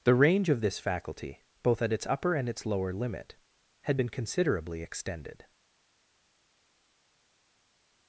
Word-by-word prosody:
The 125 0 +8
range 170 +8 +6
of 140 -6 +4
this 105 -3 0
faculty - - -5 0.2
both 120 -1 +3
at 115 - +1
its 110 - -1
upper 175 +7 +1
and 135 -6 0
its 115 - -6
lower 95 -4 -1
limit 120 +5 -5 0.5
had 145 - 0
been 130 -2 +1
considerably 105 - -1
extended. 85 - -8
120 Hz, 125 wpm, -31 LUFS, 105-140 Hz, 0.5 s, The